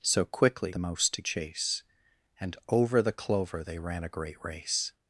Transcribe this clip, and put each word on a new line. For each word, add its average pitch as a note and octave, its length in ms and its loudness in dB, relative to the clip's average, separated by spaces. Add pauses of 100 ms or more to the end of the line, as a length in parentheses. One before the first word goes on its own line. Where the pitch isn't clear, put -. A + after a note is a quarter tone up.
So - 240 2
quickly G#2 480 2
the F2 80 -4
mouse F2 340 0
to - 140 -8
chase, - 600 -4 (560)
And F#2+ 160 -4 (140)
over A#2+ 320 6
the G#2+ 100 2
clover F#2 520 0
they E2+ 160 -8
ran E2+ 240 -4
a E2 60 -6
great D#2 340 -8
race. - 500 -4 (160)